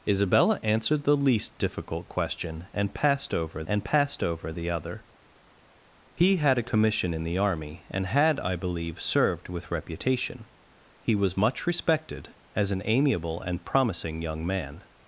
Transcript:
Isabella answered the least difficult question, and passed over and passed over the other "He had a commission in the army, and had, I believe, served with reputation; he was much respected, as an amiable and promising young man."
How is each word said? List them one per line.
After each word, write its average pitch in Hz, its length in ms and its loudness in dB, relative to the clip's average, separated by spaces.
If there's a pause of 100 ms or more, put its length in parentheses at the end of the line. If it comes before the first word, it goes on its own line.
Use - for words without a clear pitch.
Isabella 107 560 4
answered 113 400 0
the 147 120 4
least 135 440 2
difficult 85 500 -4
question, 85 640 -4
and 101 200 0
passed 139 400 0
over 80 320 -2
and 104 200 0
passed 143 400 0
over 85 300 -2
the 85 180 -4
other 85 360 -6 (1080)
"He 190 220 4
had 147 200 4
a 117 60 0
commission 107 500 2
in 80 100 -2
the 85 140 0
army, 85 540 -2
and 98 160 -2
had, 143 320 2
I 92 160 -2
believe, 85 460 -4
served 107 480 0
with 87 220 -6
reputation; 85 760 -4 (540)
he 110 160 2
was 101 220 2
much 107 300 2
respected, 156 680 -2 (220)
as 101 160 0
an 95 140 0
amiable 104 560 0
and 85 240 -4
promising 87 560 0
young 80 240 -4
man." 82 380 -4 (240)